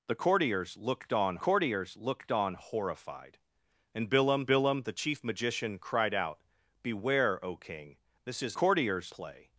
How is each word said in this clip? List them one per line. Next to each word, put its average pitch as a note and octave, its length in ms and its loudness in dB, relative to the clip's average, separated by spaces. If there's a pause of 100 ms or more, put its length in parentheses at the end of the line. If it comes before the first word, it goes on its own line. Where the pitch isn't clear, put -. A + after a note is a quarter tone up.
The A#2 80 0
courtiers C3 600 2
looked A#2+ 360 -4
on F#2+ 240 2
courtiers A#2 600 0
looked A#2+ 340 -4
on G2 240 2
horrified, D#2 840 -6 (560)
and A2+ 140 -4
Bilam C3+ 380 4
Bilam, C3+ 380 2
the A2 100 -6
chief - 320 -6
magician, A2+ 540 -4
cried A2 360 0
out, E2+ 280 -2 (400)
"Beware, A#2 640 0
O F2+ 120 -6
king, D2+ 400 -14 (280)
this B2+ 180 -6
is A#2+ 160 -6
courtiers C3+ 600 2
play." D2 480 -14